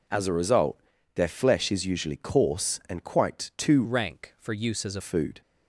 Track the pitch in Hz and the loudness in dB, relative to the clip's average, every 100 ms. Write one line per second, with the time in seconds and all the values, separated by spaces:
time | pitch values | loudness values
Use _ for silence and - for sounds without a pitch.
0 | _ 104 95 85 90 120 76 - _ _ | _ -4 0 0 4 4 4 -2 _ _
1 | _ - 87 - 131 104 - 98 95 87 | _ -2 -2 2 4 4 2 -2 -2 -4
2 | 78 71 - 143 85 85 - - - 87 | -4 -8 0 2 2 0 -4 -6 -8 -10
3 | - - 104 - - - - 143 113 123 | -2 0 0 -2 -14 -4 2 2 2 -2
4 | 101 67 - _ - 107 113 104 101 98 | -2 -8 -20 _ -8 -4 -4 -4 -6 -8
5 | - 90 65 - _ _ | -2 -2 -2 -6 _ _